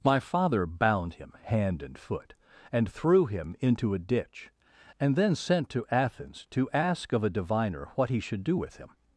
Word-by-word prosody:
My 135 0 +6
father 175 - +1
bound 85 0 +1
him - - -17
hand 95 -8 0
and 65 - -13
foot - - -8 0.4
and 115 -5 +1
threw 175 - +5
him 90 - -7
into 120 -4 +2
a 95 - -1
ditch, 115 +8 -3 0.5
and 140 -1 +2
then 195 -2 +4
sent 175 -1 +1
to 125 -4 -3
Athens 130 +3 -1
to 130 -1 0
ask 160 +4 0
of 120 -4 +1
a 110 - +3
diviner 100 -5 -2
what 130 -2 +2
he 120 -4 0
should 100 -2 -6
do - - +2
with - - -4
him. - - -19
115 Hz, 190 wpm, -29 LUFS, 95-140 Hz, 0.5 s, My